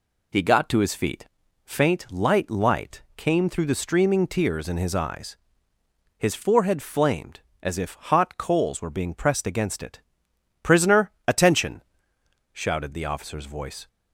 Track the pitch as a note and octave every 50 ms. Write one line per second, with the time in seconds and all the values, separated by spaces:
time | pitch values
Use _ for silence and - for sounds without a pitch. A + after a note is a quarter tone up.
0 | _ _ _ _ _ _ - G2+ F2 G2 A#2 A2 - _ - A2 G2+ F#2 - -
1 | F#2+ D2+ - _ - _ _ _ _ _ _ _ _ - - - C#3+ D#3+ F3+ F3
2 | - - F#2 F2+ G2+ C3+ G3+ G#3 - - A2+ G2 G#2 A#2+ G#2 B1+ G1+ - - -
3 | - _ _ - - D#3 D#3+ F3 F3+ F3 - F3 E3 C#3+ C3+ - - - E3 F3
4 | F#3+ F#3+ G3 F#3+ F#3 - - F#3 E3+ A2+ D#2+ D#2 D#2 F2 F2 E2+ F#2 F2 F#2 F#2
5 | D#2+ B1+ G1+ - - - - _ _ _ _ _ _ _ _ _ _ _ _ _
6 | _ _ _ _ - G#2+ - - - G3 A3 A#3+ F#3 F#3+ F#3+ C#3+ - - - C#3+
7 | D3+ D3 G#2+ D#2 - - - - _ _ _ _ - F#2 E2+ F#2 F2+ - - -
8 | - - D#3 E3 F#3 _ - - - - E3+ E3+ A#2+ D#2 C#2 - - E2 D2+ F#2
9 | F2+ F2 E2+ - - D3 C#3 - - G#2 F2 A2+ A2 G2 - - C#2+ A#1+ - -
10 | _ _ _ _ _ _ _ _ _ _ _ _ _ - E3 E3+ E3+ F#3+ G3+ G#3+
11 | G#3 - _ _ _ - C#3 - F3+ F3+ D#3+ - - - - - _ _ _ _
12 | _ _ _ _ _ _ _ _ _ _ _ - - G2+ E2 D#2 D2 C#2+ C#2+ E2
13 | D#2 D2 D2 D2 - - - D2+ D2 C#2 C#2+ D2 C#2+ C2 - - - _ _ _
14 | _ _